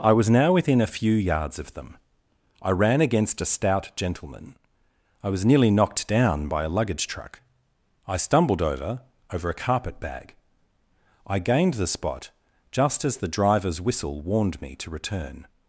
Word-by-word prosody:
I 110 0 +7
was 110 0 +4
now 140 +9 +6
within 145 -9 +4
a 110 - -2
few 110 -1 +1
yards 80 - -1
of - - -12
them. - - -15 0.6
I 95 - -2
ran 105 - +3
against 115 -8 +1
a - - -1
stout 95 0 0
gentleman, 90 -3 -8 0.7
I 100 - -3
was 95 +1 -2
nearly 130 -2 +6
knocked 105 0 +2
down 105 -10 +2
by 75 0 -2
a 80 - -4
luggage 100 +1 -1
truck, - - -12 0.7
I - - -3
stumbled - - +2
over 80 - -4 0.3
over 90 -3 -4
a - - -8
carpet - - -2
bag; - - -11 0.9
I 100 - -2
gained 140 - +2
the 95 -5 -3
spot 80 - -5 0.4
just 135 +2 +1
as 140 -4 -1
the 90 -5 -5
driver's 100 -4 +1
whistle 75 -12 -4
warned 100 0 -1
me 70 -2 -12
to - - -10
return. - - -8
105 Hz, 170 wpm, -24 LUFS, 90-120 Hz, 0.9 s, I